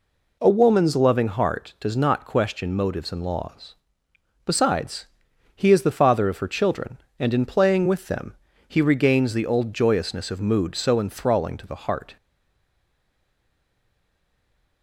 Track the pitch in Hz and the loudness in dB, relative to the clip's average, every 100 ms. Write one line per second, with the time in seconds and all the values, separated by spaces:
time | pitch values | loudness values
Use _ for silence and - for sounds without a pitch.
0 | _ _ _ _ 214 202 233 208 165 135 | _ _ _ _ 2 6 4 6 2 4
1 | 131 120 113 101 92 - - _ 107 113 | 2 2 -2 0 -2 -2 -10 _ -4 0
2 | 147 - - 127 101 - 90 95 98 90 | 0 0 0 -2 0 -4 -4 -2 -2 -4
3 | 85 87 90 87 - - - _ _ _ | -8 -8 -6 -6 -8 -14 -20 _ _ _
4 | _ _ _ _ - - 277 - - - | _ _ _ _ -6 0 0 0 -6 -14
5 | - _ _ _ _ _ 196 196 151 - | -16 _ _ _ _ _ 4 4 4 2
6 | 131 113 101 - 95 - 202 - - 123 | 4 4 0 -2 -8 -2 -2 -2 -10 -16
7 | _ _ 123 123 123 - 190 190 185 185 | _ _ -2 0 0 2 2 2 0 -2
8 | - - - - _ _ _ 160 151 135 | -6 -10 -10 -18 _ _ _ 0 2 2
9 | 139 131 127 113 107 120 117 - 113 101 | 2 2 0 -2 -2 -2 -4 0 2 2
10 | 85 95 - 95 101 110 85 - - 120 | -2 -10 -10 -6 0 0 -2 -4 -2 0
11 | 98 - 123 110 85 87 - 78 - 85 | -2 -4 -2 -2 -2 -10 -14 -10 -6 -8
12 | - - _ _ _ _ _ _ _ _ | -10 -20 _ _ _ _ _ _ _ _
13 | _ _ _ _ _ _ _ _ _ _ | _ _ _ _ _ _ _ _ _ _
14 | _ _ _ _ _ _ _ _ | _ _ _ _ _ _ _ _